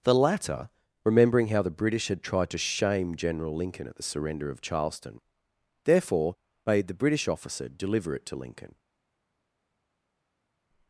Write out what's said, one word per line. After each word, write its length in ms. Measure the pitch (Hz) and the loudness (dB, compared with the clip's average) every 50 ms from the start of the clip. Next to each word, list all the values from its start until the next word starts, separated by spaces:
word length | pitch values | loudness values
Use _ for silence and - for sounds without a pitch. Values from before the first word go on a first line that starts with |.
| _ | _
The 120 | 127 123 | 4 6
latter, 560 | 127 135 151 202 - - - 76 60 - - _ _ _ _ _ _ _ | 6 4 4 2 -2 -4 -6 -6 -6 -8 -14 _ _ _ _ _ _ _
remembering 460 | 110 110 117 120 120 117 123 113 107 | 4 6 8 6 8 6 4 2 4
how 120 | 110 104 | 0 0
the 80 | 95 90 | 0 0
British 380 | 78 - 107 110 107 113 - | -2 0 -2 0 0 -2 -2
had 160 | - 101 85 - | -4 -4 -6 -4
tried 260 | - - 92 90 - | -2 0 0 0 0
to 80 | - | -2
shame 560 | 82 - - - - 107 98 101 95 92 87 82 | -6 -4 -4 -2 0 0 0 2 0 -2 -4 -4
General 420 | 76 - 85 82 80 80 80 76 | -2 -2 -2 -2 -2 -4 -4 -4
Lincoln 300 | 80 90 92 - - 73 | -4 -4 -6 -6 -10 -12
at 120 | 58 - | -12 -10
the 60 | - - | -10 -10
surrender 460 | - - 73 76 76 78 76 73 71 | -6 -4 -4 -4 -4 -4 -4 -6 -6
of 100 | 67 - | -8 -8
Charleston, 600 | - - 85 78 76 78 - - - 60 53 60 _ _ _ _ _ _ _ _ _ _ _ _ _ | -6 -4 -2 -2 -2 -2 -4 -8 -14 -16 -18 -18 _ _ _ _ _ _ _ _ _ _ _ _ _
therefore 500 | - 165 185 - - 98 80 78 85 95 _ _ _ _ _ _ | 4 4 4 4 2 0 0 0 0 -2 _ _ _ _ _ _
bade 220 | 110 107 104 98 | 2 2 2 2
the 80 | 90 92 | 0 -4
British 320 | 92 127 147 151 147 - | 0 2 2 2 2 0
officer 420 | - 80 - - - - - 65 60 | -2 -4 -4 -6 -12 -10 -10 -10 -10
deliver 460 | 67 87 95 95 107 113 87 82 71 | -8 -6 -2 0 0 0 0 -2 -6
it 100 | 67 _ | -6 _
to 100 | - - | -10 -10
Lincoln. 380 | 67 65 62 - - - 50 - _ _ _ _ _ _ _ _ _ _ _ _ _ _ _ _ _ _ _ _ _ _ _ _ _ _ _ _ _ _ _ _ _ _ _ _ _ _ _ _ _ _ | -10 -10 -12 -14 -16 -18 -18 -20 _ _ _ _ _ _ _ _ _ _ _ _ _ _ _ _ _ _ _ _ _ _ _ _ _ _ _ _ _ _ _ _ _ _ _ _ _ _ _ _ _ _